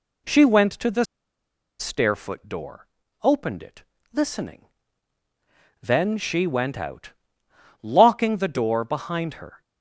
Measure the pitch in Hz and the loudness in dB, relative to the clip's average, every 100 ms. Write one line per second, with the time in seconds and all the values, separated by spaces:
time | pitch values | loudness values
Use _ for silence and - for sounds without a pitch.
0 | _ _ - 285 285 208 202 - 240 208 | _ _ 0 4 6 6 4 0 -4 -2
1 | 233 _ _ _ _ _ _ _ - - | -4 _ _ _ _ _ _ _ -10 0
2 | 110 104 - 92 - 92 69 - _ _ | 0 0 -6 -12 -10 -10 -10 -16 _ _
3 | _ _ 247 285 151 90 50 - _ _ | _ _ 0 0 -2 -8 -14 -20 _ _
4 | _ - 294 - 120 - _ _ _ _ | _ -4 -4 -4 -10 -12 _ _ _ _
5 | _ _ _ _ _ _ _ _ - 127 | _ _ _ _ _ _ _ _ 0 0
6 | 190 214 - 165 180 123 131 127 76 65 | 2 -4 -4 -2 -2 -2 -4 -6 -10 -10
7 | - _ _ _ _ _ _ _ 107 139 | -20 _ _ _ _ _ _ _ 0 6
8 | 226 220 226 214 185 135 110 113 117 147 | 6 6 -2 -2 -4 -2 0 -2 -2 -8
9 | - 170 165 - 76 - _ _ | -6 -6 -6 -10 -18 -20 _ _